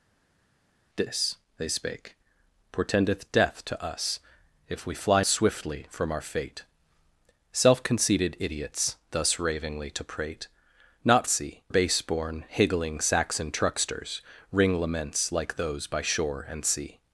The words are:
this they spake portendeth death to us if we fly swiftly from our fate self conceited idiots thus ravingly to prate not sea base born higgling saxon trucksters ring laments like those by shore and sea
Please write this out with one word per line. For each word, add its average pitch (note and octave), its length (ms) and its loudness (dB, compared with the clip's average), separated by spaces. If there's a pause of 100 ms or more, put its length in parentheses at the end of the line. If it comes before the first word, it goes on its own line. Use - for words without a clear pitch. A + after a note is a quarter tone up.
(960)
this - 400 -2 (200)
they D#2+ 120 -6
spake - 480 -6 (540)
portendeth G2 600 0
death - 340 2
to - 160 -6
us - 380 -6 (480)
if - 180 -8
we F2 80 -4
fly G2 300 6
swiftly D2+ 640 2
from E2 220 -2
our D2+ 100 -2
fate - 440 -6 (880)
self - 320 6
conceited F#2+ 560 2
idiots D#2 580 -4 (140)
thus D#2+ 260 0
ravingly D2+ 540 -4
to - 120 -8
prate - 440 -8 (580)
not - 240 6
sea - 380 -4
base F#2 340 2
born D#2+ 480 -4
higgling E2 500 2
saxon E2 500 0
trucksters - 720 -4 (320)
ring F#2+ 260 4
laments E2 540 -2
like D#2+ 240 -4
those D2+ 320 -6
by D2+ 140 -4
shore D2 480 -2
and D#2 160 -8
sea - 340 -4 (140)